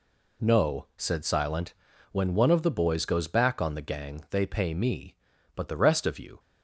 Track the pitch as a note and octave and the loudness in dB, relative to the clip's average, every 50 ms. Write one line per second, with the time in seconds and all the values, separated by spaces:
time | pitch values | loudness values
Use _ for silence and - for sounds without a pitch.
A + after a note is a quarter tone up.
0 | _ _ _ _ _ _ _ _ A2 A2 A#2 G#2+ E2 D2+ C#2 C#2 - _ _ - | _ _ _ _ _ _ _ _ 2 4 6 6 4 2 -2 -6 -8 _ _ -10
1 | - - E2+ D#2+ - - - D#2 D2+ D2+ D#2 E2 F#2 - _ _ _ _ _ _ | -4 -2 -2 -2 -2 -2 0 0 0 0 -2 -2 -4 -4 _ _ _ _ _ _
2 | - _ - G2 F#2+ F#2 F2+ G2 A#2 D3 E3+ E3+ D#3 - B2 - E2+ E2+ D#2+ E2 | -20 _ -2 -2 0 2 4 4 4 6 4 4 2 -2 0 2 2 2 2 0
3 | - - F2+ E2+ D#2+ D#2 - A2+ B2 B2+ - - F2 D#2+ D2+ D2+ D2 - - C#2+ | 0 0 0 -2 -2 0 0 2 2 2 0 0 -4 -2 -2 -6 -6 -6 -8 -6
4 | C#2+ C#2+ D2 D2 - _ - G2 G2 - - - F#2+ E2+ D#2+ E2+ A2 B2+ G2 C#2 | -6 -10 -10 -12 -10 _ -2 -2 -2 -2 -2 -2 -2 0 0 0 0 -2 -2 -4
5 | C#2+ D#2 _ _ _ _ _ _ _ _ _ - E2+ - D#2 D2+ G#2 D3+ D#3+ - | -8 -16 _ _ _ _ _ _ _ _ _ -8 -6 -6 0 2 4 4 4 2
6 | - F2+ D2 - - - - - _ _ _ _ | -2 -4 -4 -4 -14 -16 -18 -20 _ _ _ _